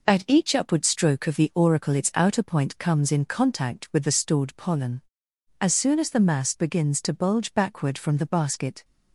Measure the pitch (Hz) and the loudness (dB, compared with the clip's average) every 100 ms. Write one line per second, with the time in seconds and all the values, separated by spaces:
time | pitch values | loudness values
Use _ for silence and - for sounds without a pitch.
0 | - 196 - 294 - 254 - 160 - - | 4 2 4 2 2 -2 0 0 0 0
1 | 160 139 - 151 156 - 170 156 - 143 | 0 0 -2 0 0 4 2 2 0 -2
2 | - - 180 - - 156 135 - 175 156 | 0 2 2 0 -2 -2 -2 -2 0 0
3 | 143 147 143 - 262 - 127 - - 160 | 2 0 -2 0 0 0 -6 -6 -4 -2
4 | 143 - - 151 135 - - 156 127 127 | 0 -2 0 -2 -2 -6 -4 -2 -4 -6
5 | _ _ _ _ _ _ 190 - 262 302 | _ _ _ _ _ _ -2 0 0 0
6 | 311 233 190 139 135 - 160 180 147 143 | 0 2 2 2 -2 -4 -2 0 0 -2
7 | - 151 180 220 214 - 196 - 143 139 | -4 -2 -2 -2 -2 -2 -2 -2 -6 -4
8 | - 147 156 180 147 - 131 - _ _ | -2 -2 0 -2 -2 -4 -6 -8 _ _
9 | _ | _